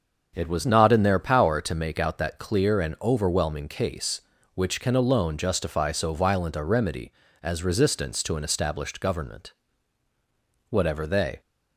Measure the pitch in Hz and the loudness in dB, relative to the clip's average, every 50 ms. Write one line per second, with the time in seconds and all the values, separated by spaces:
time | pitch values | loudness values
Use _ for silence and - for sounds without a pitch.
0 | _ _ _ _ _ _ - 92 82 78 87 85 - 123 110 113 110 110 120 110 | _ _ _ _ _ _ -8 -8 -4 -2 -2 -2 0 4 6 6 8 8 8 6
1 | 101 101 98 92 - - 131 127 107 80 78 76 - - 90 80 78 80 78 - | 6 4 4 2 2 2 4 4 4 4 2 -2 -2 -4 -4 -2 -4 -4 -2 -2
2 | 80 80 78 - 78 76 - _ - - 110 98 95 101 107 101 82 80 78 _ | -2 -2 -2 -2 -6 -6 -6 _ -8 -2 0 2 2 2 2 0 0 -2 -4 _
3 | - 110 131 110 104 90 85 92 82 80 78 73 73 76 - - 120 82 71 - | -2 0 0 2 2 2 2 2 0 0 -2 -6 -8 -10 -6 -4 -4 -4 -4 -6
4 | - - - - _ _ _ _ _ _ _ - 92 92 - - - 127 123 131 | -6 -6 -8 -8 _ _ _ _ _ _ _ -4 -2 -2 -2 -4 -2 0 2 2
5 | 123 123 135 117 87 80 78 76 - 90 90 - - - - 85 76 76 78 - | 4 4 2 2 2 0 -2 -2 -2 -2 -2 -2 -4 -2 -2 -2 -2 0 -2 -2
6 | - 80 80 76 92 95 98 92 87 82 73 78 76 78 107 123 117 85 67 64 | -4 -4 0 0 2 2 2 2 0 -4 -4 -4 -2 0 0 2 0 -2 -4 -6
7 | 57 - _ _ _ _ _ _ - 80 87 82 87 92 85 104 143 147 - - | -10 -12 _ _ _ _ _ _ -6 -4 -4 -2 -2 -2 2 2 2 2 2 -4
8 | 69 65 - - - - 82 76 73 - - - 82 76 76 73 71 - - - | -6 -6 -6 -6 -4 -4 -4 -4 -2 -4 -2 -2 -2 -4 -2 -4 -8 -8 -8 -4
9 | - 95 92 82 73 57 53 - - - _ _ _ _ _ _ _ _ _ _ | -4 -4 -2 -4 -6 -8 -12 -16 -18 -20 _ _ _ _ _ _ _ _ _ _
10 | _ _ _ _ _ _ _ _ _ _ _ _ _ _ 117 104 87 80 76 73 | _ _ _ _ _ _ _ _ _ _ _ _ _ _ 0 2 2 2 0 -2
11 | 78 76 95 101 87 67 - - _ _ _ _ _ _ _ | -4 -2 0 0 0 -2 -4 -10 _ _ _ _ _ _ _